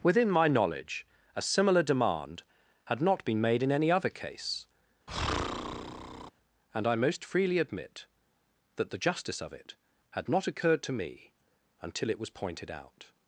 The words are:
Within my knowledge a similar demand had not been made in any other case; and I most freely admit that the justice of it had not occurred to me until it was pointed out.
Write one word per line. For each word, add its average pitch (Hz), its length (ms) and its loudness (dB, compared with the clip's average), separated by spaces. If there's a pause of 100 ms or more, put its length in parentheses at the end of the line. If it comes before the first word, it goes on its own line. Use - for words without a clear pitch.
Within 196 280 6
my 165 160 6
knowledge 92 580 2 (300)
a 104 80 -4
similar 190 400 4
demand 90 580 0 (440)
had 117 160 -2
not 180 220 2
been 110 160 0
made 113 220 2
in 135 100 2
any 156 200 2
other 180 180 2
case; - 560 -10 (2000)
and 110 100 -2
I 117 120 4
most 135 260 0
freely 180 360 0
admit - 480 -6 (680)
that 104 160 -2
the 98 80 -8
justice - 420 -2
of 73 120 -10
it - 220 -18 (360)
had - 160 -6
not 175 220 0
occurred 160 340 2
to 135 100 -6
me 82 380 -8 (500)
until 85 280 -4
it 95 100 -2
was 110 100 -8
pointed 85 400 -8
out. 73 420 -16 (160)